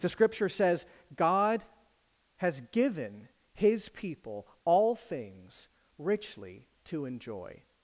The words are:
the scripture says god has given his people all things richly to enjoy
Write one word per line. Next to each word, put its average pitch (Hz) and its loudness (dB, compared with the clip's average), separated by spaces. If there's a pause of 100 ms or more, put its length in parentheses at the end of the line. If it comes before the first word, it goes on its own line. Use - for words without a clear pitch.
the 180 0
scripture 220 2
says 175 2 (280)
god 196 2 (720)
has 156 -2
given 127 -2 (240)
his 214 2
people 117 -10 (160)
all 214 6
things 98 -12 (300)
richly 123 -6 (180)
to 151 -6
enjoy 113 -10 (200)